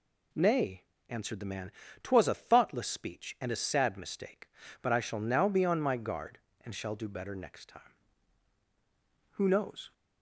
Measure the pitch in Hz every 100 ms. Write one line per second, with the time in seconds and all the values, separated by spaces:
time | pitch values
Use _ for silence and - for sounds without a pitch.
0 | _ _ _ - 180 262 117 92 _ _
1 | _ 117 - 104 101 95 92 - - -
2 | - 254 147 104 - 240 220 131 - -
3 | 92 87 - - 123 113 - 143 127 98
4 | 85 - - - - _ - - 127 120
5 | - 107 110 131 196 190 180 165 147 127
6 | 110 82 76 - _ _ 120 107 110 107
7 | 110 98 92 98 82 - - - - _
8 | _ _ _ _ _ _ _ _ _ _
9 | _ _ _ - 196 190 202 - - _
10 | _ _